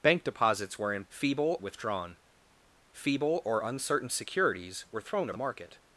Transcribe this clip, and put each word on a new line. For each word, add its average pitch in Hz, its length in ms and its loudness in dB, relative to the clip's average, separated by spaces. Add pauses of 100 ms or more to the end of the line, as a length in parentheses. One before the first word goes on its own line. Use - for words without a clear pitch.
Bank 160 220 6
deposits 107 560 2
were 104 140 0
in 98 160 -4
feeble 143 520 0
withdrawn; 95 580 -4 (760)
feeble 147 520 0
or 110 180 2
uncertain 131 480 -2
securities 92 800 -2
were 110 80 -4
thrown 180 320 -2
the - 60 -6
market. 113 440 -6 (180)